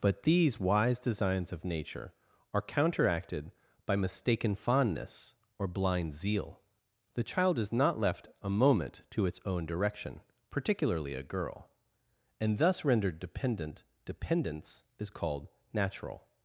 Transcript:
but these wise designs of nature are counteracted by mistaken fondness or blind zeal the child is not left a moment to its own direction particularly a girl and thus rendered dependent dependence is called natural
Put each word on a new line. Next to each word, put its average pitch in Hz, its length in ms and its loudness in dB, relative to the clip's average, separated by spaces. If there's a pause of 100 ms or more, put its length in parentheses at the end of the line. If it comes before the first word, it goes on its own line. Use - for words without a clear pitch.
but 98 220 2
these 165 360 4
wise 104 400 2
designs 95 540 0
of 82 100 -8
nature 78 500 -4 (400)
are 104 80 2
counteracted 90 880 0 (340)
by 101 100 2
mistaken 101 600 0
fondness 120 800 -2 (240)
or 98 80 -2
blind 90 480 0
zeal 92 480 -4 (540)
the 117 80 0
child 185 340 0
is 107 140 -2
not 135 280 2
left 95 300 0 (140)
a 98 60 -2
moment 101 600 4
to 104 160 0
its - 200 -2
own 90 200 0
direction 85 540 -4 (300)
particularly 95 640 0
a 67 100 -6
girl 85 460 -6 (720)
and 110 180 0
thus 175 260 2
rendered 101 360 2
dependent 90 640 -4 (200)
dependence 87 800 -4 (160)
is 107 100 -6
called 76 380 -4 (240)
natural 95 560 -4 (160)